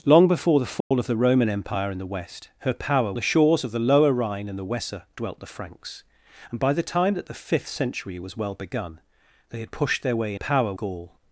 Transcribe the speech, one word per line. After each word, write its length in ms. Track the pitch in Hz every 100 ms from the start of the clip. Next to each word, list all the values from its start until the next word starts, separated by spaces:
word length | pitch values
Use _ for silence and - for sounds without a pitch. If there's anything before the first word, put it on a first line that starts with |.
Long 240 | - 160 180
before 320 | 175 175 147
the 60 |
fall 340 | 120 - - 131
of 60 |
the 100 | 120
Roman 320 | 113 123 131 110
Empire 440 | 101 95 101 98
in 80 | 92
the 80 | 92
West, 420 | 95 85 - - _
her 120 | 131
power 400 | 120 - 139 110
the 140 | 104 -
shores 360 | 160 151 165
of 80 | 117
the 80 | 113
lower 320 | 120 143 151
Rhine 360 | 123 110 101 101
and 80 | 98
the 100 | 95
Weser 360 | 117 - 95 - -
dwelt 240 | 110 -
the 60 | -
Franks, 580 | - 87 - - - _ _ _ - -
and 80 | 113
by 120 | 127
the 100 | 147
time 320 | - 175 185
that 120 | 208 -
the 80 |
fifth 320 | - - 160 -
century 540 | - 123 - 101 90
was 160 | 92 98
well 180 | 104
begun, 460 | 98 98 113 87 80 _ _ _ _ _
they 80 | 117
had 160 | 110
pushed 320 | - 139 -
their 140 | 131 117
way 180 | 110
power 400 | 101 - 143 110
Gaul. 400 | 95 101 90 87 _ _